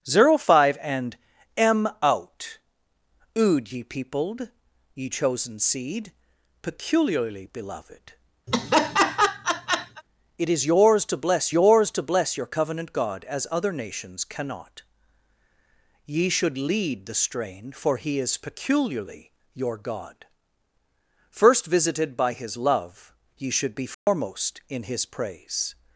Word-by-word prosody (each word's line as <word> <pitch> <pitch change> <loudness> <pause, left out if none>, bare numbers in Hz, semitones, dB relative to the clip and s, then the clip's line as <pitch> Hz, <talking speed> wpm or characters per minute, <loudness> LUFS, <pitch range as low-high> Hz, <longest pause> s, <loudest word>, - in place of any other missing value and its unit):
Zero 315 - +8
five 150 - +5
and 130 -5 -5 0.4
M 225 -1 +4
OUT 450 -1 -1 0.8
Ood 160 - +2
ye 125 -1 -8
peopled 150 - -6 0.5
Ye 130 -1 -8
chosen 120 -4 -2
seed, 140 - 0 0.5
peculiarly 115 - -2
beloved, - - -14 2.3
it 170 - -2
is 155 -5 +1
yours 205 +5 +6
to - - -3
bless 170 -2 0
yours 210 +5 +6
to - - -3
bless 175 0 0
your - - -5
covenant 160 +1 -4
God 95 -2 -4
as 140 -2 -4
other 170 +4 -1
nations 95 - -7
cannot. - - -10 1.2
Ye 165 +5 -1
should 170 -5 +1
lead 140 - -3
the 115 - -10
strain, 110 +3 -2
for 135 - -1
he 140 0 -4
is 125 -1 0
peculiarly 275 - -4 0.2
your 120 -3 -5
God. 105 - -10 1.0
First 235 -2 +6
visited 160 -4 +1
by 125 0 0
his 115 -2 -9
love, 120 -9 -2 0.2
ye 130 -1 -7
should 135 +2 0
be 135 -2 -6
foremost 200 - -2
in - - -8
his - - -1
praise. - - -5
145 Hz, 120 wpm, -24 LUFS, 125-185 Hz, 2.3 s, Zero